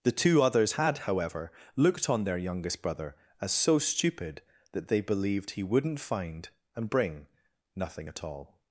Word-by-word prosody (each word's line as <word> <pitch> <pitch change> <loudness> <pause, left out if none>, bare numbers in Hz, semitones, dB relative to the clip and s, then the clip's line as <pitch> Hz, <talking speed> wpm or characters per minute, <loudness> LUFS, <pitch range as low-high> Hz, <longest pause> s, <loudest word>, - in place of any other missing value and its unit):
The 125 - +4
two 165 +3 +5
others 120 -5 +4
had, 155 -2 +1
however, 85 - -3 0.2
looked 175 +5 +3
on 110 -4 +2
their 90 -2 -1
youngest 90 -1 -4
brother - - -5 0.2
as - - -1
so 160 -2 +5
stupid 155 - 0 0.3
that - - -6
they 105 - +3
believed 100 -1 -2
he 100 - -6
wouldn't 140 +9 +1
find 85 - -6 0.3
and 115 -2 -5
bring 75 - 0 0.5
nothing - - -7
at - - -11
all. 70 -2 -11
105 Hz, 165 wpm, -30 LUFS, 90-145 Hz, 0.5 s, two